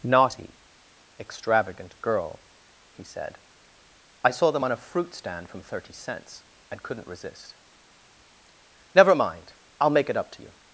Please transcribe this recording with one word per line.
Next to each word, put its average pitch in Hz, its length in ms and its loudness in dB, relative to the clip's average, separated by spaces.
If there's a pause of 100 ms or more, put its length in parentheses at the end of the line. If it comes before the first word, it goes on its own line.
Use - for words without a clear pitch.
Naughty, 127 520 2 (640)
extravagant 95 800 -2
girl!" 95 400 -2 (500)
he - 120 -18
said. - 340 -12 (880)
I 127 80 6
saw 160 200 2
them 139 140 -2
on 127 80 0
a 117 60 -2
fruit 175 360 -6
stand 87 360 -10
from 90 120 -14
thirty - 320 -12
cents, - 500 -12 (280)
and 113 120 -12
couldn't 113 240 -10
resist." - 480 -14 (1400)
''Never 185 200 8
mind; 85 380 -4 (260)
I'll 147 100 2
make 147 200 2
it 110 80 -2
up - 140 -6
to - 100 -20
you." - 100 -20 (220)